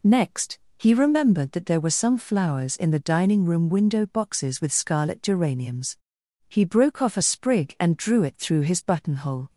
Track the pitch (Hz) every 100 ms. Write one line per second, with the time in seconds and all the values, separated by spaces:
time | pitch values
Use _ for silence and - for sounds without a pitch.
0 | 202 247 190 - - - _ _ 226 233
1 | 285 302 269 175 139 175 175 165 160 -
2 | 233 247 - 202 175 135 131 - 170 156
3 | 151 165 190 208 170 170 165 196 208 220
4 | 214 220 214 - 135 131 151 - - 151
5 | 151 - - 190 160 127 123 123 131 -
6 | _ _ _ _ _ - 185 220 285 -
7 | 254 - - - 254 233 139 - 175 160
8 | - 233 147 - - 156 147 180 - 170
9 | - 139 139 131 139